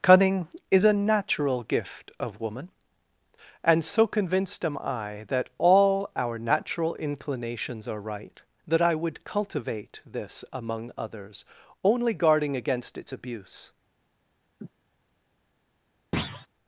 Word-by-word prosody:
Cunning 185 -1 +7 0.2
is 190 0 +7
a 215 0 +8
natural 200 - +1
gift 115 - -4
of 105 +2 -6
woman, 120 - -6 0.9
and 165 -1 +5
so 225 +7 +4
convinced 190 -3 -1
am 145 -4 -2
I 105 -2 -5
that 125 +4 -1
all 195 +2 +6
our 120 -2 -2
natural 155 +6 0
inclinations 125 -6 -5
are 105 - -5
right, 105 0 -9 0.3
that 165 +1 +3
I 170 -1 +5
would 160 0 -4
cultivate 150 - -4
this - - -8
among 115 -2 -6
others, 105 -2 -9 0.4
only 235 +3 +3
guarding 155 -3 +3
against 125 -1 -3
its - - -10
abuse. 120 -6 -10
150 Hz, 110 wpm, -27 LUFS, 115-185 Hz, 0.9 s, a